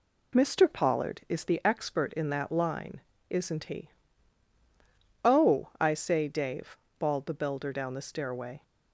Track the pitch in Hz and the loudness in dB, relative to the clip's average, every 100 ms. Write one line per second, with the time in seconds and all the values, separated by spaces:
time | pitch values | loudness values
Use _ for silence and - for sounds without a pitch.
0 | _ _ _ 247 269 - 370 - 139 123 | _ _ _ 2 2 4 4 4 0 2
1 | - - _ 170 - 170 202 240 - 175 | -4 -8 _ -6 -2 2 2 0 -2 -2
2 | 143 - 151 143 143 165 170 147 - - | -2 -2 -4 -4 -2 -2 -2 -4 -10 -16
3 | _ _ _ 180 - 156 - - - _ | _ _ _ -6 -4 -8 -6 -10 -12 _
4 | _ _ _ _ _ _ _ _ _ _ | _ _ _ _ _ _ _ _ _ _
5 | _ _ 226 277 285 147 - _ 156 156 | _ _ 4 6 6 4 0 _ 0 0
6 | - 165 151 151 135 143 - - _ _ | 0 0 0 -2 -4 -6 -12 -20 _ _
7 | 156 143 143 147 143 139 143 139 131 131 | -2 -2 -4 -4 -4 -4 -6 -6 -6 -6
8 | - - 135 123 123 135 _ _ _ | -8 -6 -6 -6 -8 -12 _ _ _